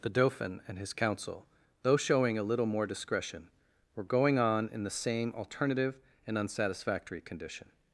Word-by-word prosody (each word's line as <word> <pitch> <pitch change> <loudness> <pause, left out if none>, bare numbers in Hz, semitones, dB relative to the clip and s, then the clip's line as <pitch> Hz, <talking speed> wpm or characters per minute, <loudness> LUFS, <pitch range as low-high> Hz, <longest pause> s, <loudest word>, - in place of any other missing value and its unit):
The - - -2
dauphin 125 -7 +2
and 95 - -10
his 100 -1 -6
council, - - -2 0.4
though 130 +3 +7
showing 125 -6 +3
a - - -1
little 120 +4 +1
more 105 -1 0
discretion, 100 -1 -5 0.4
were 105 - -7
going 130 +6 +4
on 110 -2 +3
in 110 - -7
the 100 - -4
same 115 0 -1
alternative 130 +4 -1 0.3
and 110 -1 -2
unsatisfactory 100 -2 -2
condition. - - -11
110 Hz, 160 wpm, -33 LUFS, 105-130 Hz, 0.4 s, though